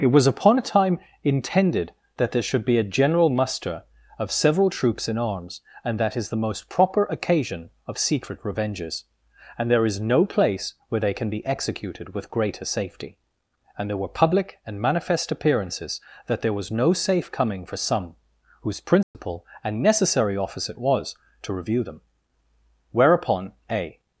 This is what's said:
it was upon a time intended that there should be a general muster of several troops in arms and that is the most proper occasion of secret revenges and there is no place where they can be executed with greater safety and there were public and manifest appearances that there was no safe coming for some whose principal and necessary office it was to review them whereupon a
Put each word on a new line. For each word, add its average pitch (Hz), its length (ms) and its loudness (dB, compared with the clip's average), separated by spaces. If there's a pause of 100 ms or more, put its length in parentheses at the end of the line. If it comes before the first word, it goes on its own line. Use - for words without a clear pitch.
it 131 100 4
was 135 140 6
upon 202 320 4
a 254 80 2
time 190 380 2 (240)
intended 139 640 2 (280)
that 120 120 2
there 117 120 0
should 120 220 0
be 120 140 4
a 107 60 2
general 151 440 4
muster 123 540 -2 (340)
of 107 140 -4
several 170 400 2
troops - 380 0
in 113 100 -2
arms 95 420 -4 (220)
and 113 160 -4
that 110 180 0
is 110 120 -4
the 110 160 0
most - 240 -4
proper 190 380 2
occasion 135 640 -2 (140)
of - 140 -8
secret 120 460 -2
revenges 98 580 -4 (560)
and 120 100 -2
there 117 160 6
is 101 140 0
no 120 260 4
place 135 500 0 (140)
where 113 120 0
they 101 120 2
can 113 160 -4
be 104 160 -6
executed 95 680 -6
with 104 160 -6
greater 107 340 -2
safety - 540 -8 (580)
and 101 140 -4
there 101 60 -2
were 95 260 0
public 185 420 0
and 104 160 -10
manifest 160 520 -2
appearances 101 680 -2 (260)
that 117 160 -2
there 110 100 0
was 101 180 -6
no 120 220 2
safe 185 400 0
coming 98 340 -2
for 95 140 -10
some 92 380 -4 (440)
whose 104 200 -6
principal - 680 0 (180)
and 110 180 -2
necessary 143 540 2
office - 320 -6
it - 80 -12
was 120 380 -2 (260)
to 101 140 -6
review 110 280 -2
them 90 200 -10 (880)
whereupon 120 600 2 (180)
a 92 280 -4 (220)